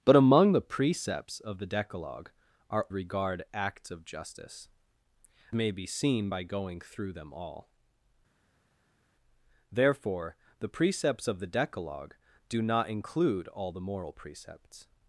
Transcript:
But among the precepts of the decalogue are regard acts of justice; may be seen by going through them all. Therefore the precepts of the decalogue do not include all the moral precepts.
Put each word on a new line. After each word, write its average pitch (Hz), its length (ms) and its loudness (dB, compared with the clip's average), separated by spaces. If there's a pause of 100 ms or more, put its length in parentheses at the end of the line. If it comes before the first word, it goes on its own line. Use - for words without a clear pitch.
But 135 120 10
among 143 380 10
the 139 80 4
precepts - 760 -2
of 101 200 -8
the 98 80 -6
decalogue 87 640 -6 (400)
are 107 220 0
regard 95 520 -2 (100)
acts 98 380 -6
of 82 140 -12
justice; - 640 -14 (880)
may 113 160 0
be 92 160 -8
seen 117 420 0
by 95 160 -4
going 92 380 -6
through 98 320 -10
them 76 200 -14
all. 80 380 -14 (2000)
Therefore 101 640 0 (240)
the 107 80 -6
precepts 160 580 0
of 95 140 -4
the 95 80 -8
decalogue 80 680 -6 (340)
do 117 140 -2
not 113 260 0
include 107 600 -2
all 95 240 -8
the 92 80 -10
moral 92 320 -6
precepts. - 760 -18 (220)